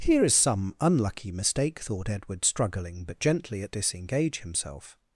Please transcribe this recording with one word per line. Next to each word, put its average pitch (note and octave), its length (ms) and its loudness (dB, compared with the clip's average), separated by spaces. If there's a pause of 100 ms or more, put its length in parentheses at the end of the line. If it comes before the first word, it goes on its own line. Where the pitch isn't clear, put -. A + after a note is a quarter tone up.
'Here D4 240 6
is D3+ 100 6
some G2 460 2
unlucky B2+ 500 2
mistake,' C3+ 520 -2
thought F#2 280 -4
Edward, G2 360 -4
struggling, F2+ 580 -2
but E2+ 160 -12
gently, D3 440 0
at G2+ 100 -10
disengage G#2+ 680 -2
himself. - 580 -8 (160)